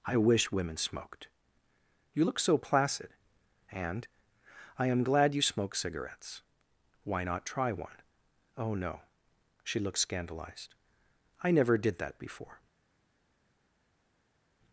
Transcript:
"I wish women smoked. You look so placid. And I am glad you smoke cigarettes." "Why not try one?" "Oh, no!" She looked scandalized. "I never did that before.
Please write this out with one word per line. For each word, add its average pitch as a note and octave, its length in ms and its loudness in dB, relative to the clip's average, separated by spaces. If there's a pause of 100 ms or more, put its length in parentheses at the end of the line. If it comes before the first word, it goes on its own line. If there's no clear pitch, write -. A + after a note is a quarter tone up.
"I B2 120 0
wish A2+ 340 6
women E2+ 260 -2
smoked. - 500 -8 (840)
You D3+ 120 2
look G#3+ 160 0
so D#3+ 180 4
placid. - 600 0 (560)
And F2+ 360 -6 (720)
I B2+ 80 2
am B2 160 2
glad C#3+ 320 4
you C#3+ 80 0
smoke G2+ 320 -2
cigarettes." - 680 -8 (640)
"Why F#2+ 200 -2
not F2+ 220 -4
try B2+ 260 -2
one?" D#2 240 -10 (600)
"Oh, A2+ 180 -4
no!" F2+ 260 -4 (640)
She - 160 -4
looked G2 180 -4
scandalized. E2+ 760 -6 (680)
"I F3+ 80 0
never A#2+ 280 6
did G2+ 200 0
that - 200 -8
before. - 420 -14 (2250)